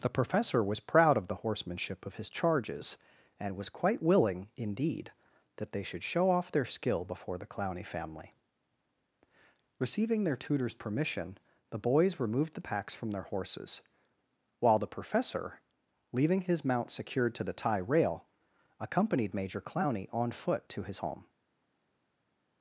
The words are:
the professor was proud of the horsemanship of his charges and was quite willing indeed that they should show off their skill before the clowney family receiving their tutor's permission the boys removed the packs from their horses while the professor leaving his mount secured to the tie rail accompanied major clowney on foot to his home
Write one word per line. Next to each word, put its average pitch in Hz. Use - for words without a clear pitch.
the 120
professor 135
was 101
proud 160
of 95
the 95
horsemanship 95
of 98
his 104
charges 117
and 101
was 98
quite 208
willing 110
indeed 110
that -
they 196
should 180
show 180
off 180
their 135
skill 92
before 92
the 87
clowney 90
family 80
receiving 214
their 156
tutor's 131
permission 104
the 113
boys 156
removed 127
the -
packs -
from 113
their 95
horses -
while 110
the 101
professor -
leaving 160
his 175
mount 123
secured 117
to -
the 92
tie 110
rail 98
accompanied 131
major 95
clowney 135
on 120
foot -
to -
his 95
home -